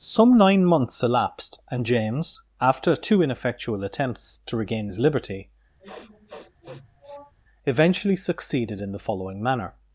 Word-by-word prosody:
Some 240 +2 +6
nine 195 -3 +6
months 155 -9 +2
elapsed, 125 0 -1
and 125 -1 -4
James, 125 - -1 0.2
after - - +2
two 210 -5 +2
ineffectual 120 - -3
attempts 120 +3 -4
to 120 - -4
regain 110 -1 -4
his 100 -3 -9
liberty, 110 -10 -1 2.2
eventually 180 +7 +2
succeeded 135 - -2
in 100 -1 -8
the 100 - -12
following 95 -1 -6
manner. 130 -1 -3
125 Hz, 120 wpm, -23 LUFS, 110-170 Hz, 2.2 s, Some